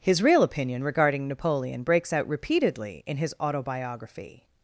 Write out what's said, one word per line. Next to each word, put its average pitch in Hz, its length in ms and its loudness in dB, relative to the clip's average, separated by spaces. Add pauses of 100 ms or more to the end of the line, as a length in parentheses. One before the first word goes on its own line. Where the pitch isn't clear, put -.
His 185 200 2
real 311 180 8
opinion 127 420 0
regarding 143 440 0
Napoleon 131 560 -2
breaks 170 280 2
out 151 160 0
repeatedly 143 800 -2
in 143 120 -4
his 151 200 -4
Autobiography. 127 1080 -6 (180)